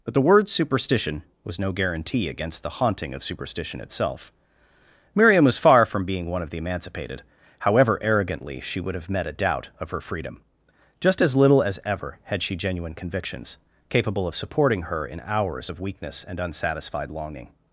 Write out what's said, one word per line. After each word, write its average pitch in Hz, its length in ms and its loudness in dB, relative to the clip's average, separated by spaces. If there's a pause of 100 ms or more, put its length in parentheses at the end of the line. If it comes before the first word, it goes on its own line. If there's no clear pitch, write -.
But - 120 -10
the 139 60 6
word 196 280 6
"superstition" 123 720 0 (220)
was 98 160 -8
no 98 120 -2
guarantee 90 560 -2
against 78 360 -8
the - 140 -8
haunting 98 360 -2
of 67 100 -8
superstition - 560 -6
itself. 67 520 -4 (840)
Miriam 202 320 8
was 123 140 4
far 131 260 8
from 98 200 -4
being 90 220 -4
one 87 140 -2
of 78 80 -8
the 85 80 -8
emancipated, 82 640 -6 (380)
however 110 420 4
arrogantly 87 600 -2
she - 180 -6
would 90 160 -6
have 85 140 -10
met 92 180 -2
a 76 60 -8
doubt 85 360 -2 (100)
of - 120 -10
her 82 100 -6
freedom. 78 400 -10 (580)
Just 185 220 2
as 143 140 4
little 135 260 8
as 98 240 -2
ever 95 400 -6
had 95 160 -4
she - 140 -4
genuine 85 400 -4
convictions, 87 640 -6 (320)
capable 104 380 0
of 82 80 -6
supporting 127 480 0
her 80 220 -6
in 82 160 -12
hours 95 480 -4
of 85 140 -10
weakness 92 480 -6
and 90 100 -8
unsatisfied 80 720 -4
longing. 76 380 -10 (240)